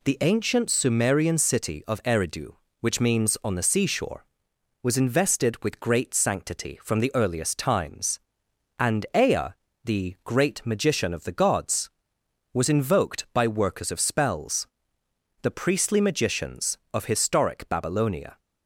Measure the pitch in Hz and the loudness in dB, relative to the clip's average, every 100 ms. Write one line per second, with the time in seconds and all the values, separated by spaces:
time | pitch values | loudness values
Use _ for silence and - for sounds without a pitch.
0 | - 135 160 226 - 247 233 - 131 113 | 0 2 2 2 2 0 2 0 2 4
1 | 120 143 160 160 - 117 - 76 - 107 | 4 4 2 2 2 0 -2 -8 -6 -4
2 | 123 113 87 78 71 - _ _ 117 - | 0 2 0 -4 -12 -16 _ _ -2 2
3 | 120 113 107 - 110 90 - 196 190 - | 2 2 2 0 -2 -2 0 0 0 -2
4 | - - _ _ _ _ _ _ 127 131 | -6 -10 _ _ _ _ _ _ -2 2
5 | 131 131 190 - 123 - 110 - - 120 | 2 2 0 2 0 0 -6 -4 0 0
6 | - - - 95 - 85 69 71 - 110 | 0 -2 0 -2 -6 -10 -10 -12 -2 0
7 | 123 131 101 82 80 - - 107 76 - | 2 2 0 -2 -6 -4 0 0 -2 -6
8 | - - _ _ _ _ _ - 120 107 | -6 -6 _ _ _ _ _ -2 0 0
9 | - 208 254 107 69 - _ _ - 104 | 0 2 4 2 -2 -12 _ _ -4 -2
10 | 92 90 - 120 147 - 117 107 151 143 | -2 -8 -2 0 0 -2 -6 0 0 0
11 | 92 85 - 87 190 101 - - - _ | -2 -4 -8 0 2 2 -2 -4 -4 _
12 | _ _ _ _ _ 123 131 147 131 190 | _ _ _ _ _ -2 2 2 4 2
13 | - - - 120 117 107 98 - 101 87 | 2 -6 -4 0 0 2 0 0 -8 -4
14 | - - 139 82 69 - - _ _ _ | -2 0 0 -2 -4 -6 -6 _ _ _
15 | _ _ _ _ 123 - - 190 - 208 | _ _ _ _ -4 -2 -2 0 2 2
16 | 202 - 110 - 67 62 - - _ 107 | 2 0 -2 -2 -6 -6 -6 -6 _ -6
17 | - 110 - 160 107 - - 85 82 98 | -2 -2 2 2 0 -2 -6 -4 -2 0
18 | 110 80 - - _ _ | 0 -2 -10 -20 _ _